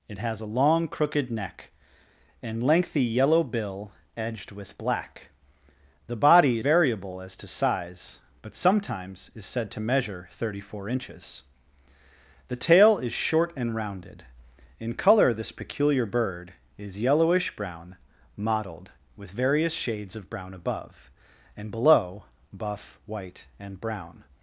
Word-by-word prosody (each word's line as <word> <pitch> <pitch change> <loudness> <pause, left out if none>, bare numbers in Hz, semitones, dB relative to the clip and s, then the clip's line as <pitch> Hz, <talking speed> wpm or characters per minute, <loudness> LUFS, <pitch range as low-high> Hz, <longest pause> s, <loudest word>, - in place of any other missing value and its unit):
It 105 -2 -11
has 110 -1 -4
a - - -6
long, 145 +9 +3
crooked 145 -4 -1
neck, 105 -5 -7 0.7
and 115 +1 -4
lengthy 155 0 +3
yellow 135 +8 +4
bill 105 -6 -5 0.3
edged 110 -2 -6
with 100 0 -13
black. - - -4 0.8
The 120 - -5
body 145 -1 +7
variable 115 - +2
as 95 0 -9
to - - -11
size, 90 0 -2 0.2
but 110 - -11
sometimes 105 - 0
is 110 -3 -8
said 115 -5 -2
to - - -6
measure 110 -6 -1
thirty 105 -3 -5
four 100 0 -10
inches. 125 +1 -6 1.1
The 125 - -4
tail 190 - +8
is 120 -2 -4
short 165 +2 +1
and 120 -3 -3
rounded. 100 -5 -7 0.6
In 115 +1 -5
color 205 - +6
this 110 0 -4
peculiar 145 -4 0
bird 95 -6 -3 0.2
is 100 -1 -9
yellowish 165 +8 +3
brown 90 -3 -9 0.4
mottled 105 -6 -3 0.3
with 100 -2 -13
various 140 - +1
shades 105 - -3
of 100 -5 -11
brown 95 -4 -9
above, 90 -2 -7 0.5
and 105 +1 -9
below 105 - +4 0.3
buff, 105 -2 -7
white 100 -4 -9
and 100 -2 -11
brown. 110 -3 -8
110 Hz, 135 wpm, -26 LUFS, 100-135 Hz, 1.1 s, tail